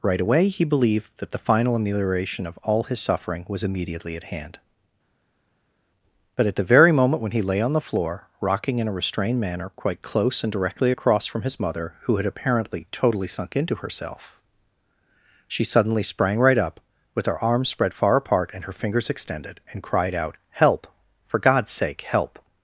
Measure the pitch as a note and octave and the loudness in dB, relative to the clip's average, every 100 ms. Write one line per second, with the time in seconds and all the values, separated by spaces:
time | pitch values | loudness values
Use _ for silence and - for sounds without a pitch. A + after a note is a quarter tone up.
0 | G#2 F#2 F#2 C#3+ G3 F#3+ D#3 D3 A#2+ G#2+ | 0 0 2 2 2 0 -2 2 2 2
1 | - - - - - A2 B2 A#2 G#2 G2+ | -4 -14 -10 -6 0 2 2 0 -2 0
2 | G2 F#2 F#2+ - E2+ E2+ - G#2+ - B2 | 0 -2 -4 -6 -10 -8 -2 -2 0 0
3 | - F2 - F2 F2 G2 G2+ F#2+ F2 E2 | 2 0 -2 -8 -6 -4 -2 -4 -6 -8
4 | E2+ E2 - E2 D2+ - _ _ _ _ | -8 -12 -10 -12 -12 -18 _ _ _ _
5 | _ _ _ _ _ _ _ _ _ _ | _ _ _ _ _ _ _ _ _ _
6 | _ _ _ - G#2+ G2 F#2 B2+ E3+ D3 | _ _ _ 0 0 0 4 6 8 6
7 | B2+ D3+ A2 A2 F#2+ F#2+ A#2 D3+ - G2+ | 2 0 -2 -2 0 0 0 -2 -2 -2
8 | E2 F2+ _ _ F#2+ G2 - B2 A2 F#2+ | -2 -6 _ _ -2 -2 -2 -2 -2 -2
9 | - - G2+ B2+ G2 F2 F#2 - G2+ F2 | -2 -2 0 0 -2 -4 -8 -4 -4 -4
10 | - A2+ A2+ - A2+ G2+ F2+ - B2+ B2+ | -2 0 2 2 0 0 -2 0 0 2
11 | - G#2+ - - B2 - F2+ E2 E2 - | 2 2 0 -4 -6 -4 -4 -4 -10 -8
12 | - G#2 G2+ - C3 A#2+ G#2 F2 - - | -2 0 0 -4 0 0 -2 -8 -8 0
13 | B2 G#2+ F#2 - F2+ C3+ E3 A#2 F2 - | 0 0 -2 -4 -2 -4 -4 -4 -4 -4
14 | E2+ - - _ _ _ _ _ _ _ | -6 -12 -18 _ _ _ _ _ _ _
15 | _ _ _ _ _ - - A#2 G#2+ A2 | _ _ _ _ _ -2 4 4 4 0
16 | G2+ - G2 A2 C3 B2+ E2 - _ _ | -2 0 0 4 4 4 0 -6 _ _
17 | _ - G#2 E2 A#2 A#2+ B2+ - G2+ - | _ -4 -4 -2 0 0 -2 0 -2 2
18 | G2+ B2+ - F#2 F2+ G2 G2 - G#2+ A2+ | 4 4 2 0 0 -8 -12 -6 -2 0
19 | - - - D#2 C2+ - - G2+ - G2 | 0 0 -2 -4 -10 -16 -14 -14 -2 0
20 | F#2 F2 D#2+ - _ - D3+ F#2+ - _ | 0 -2 -6 -8 _ 2 4 4 -8 _
21 | _ _ - A2 C3 C3+ G#2 - D#2 C#2+ | _ _ -4 2 4 4 2 2 0 -4
22 | - G#2+ C#2+ - _ _ | -2 -2 -2 -10 _ _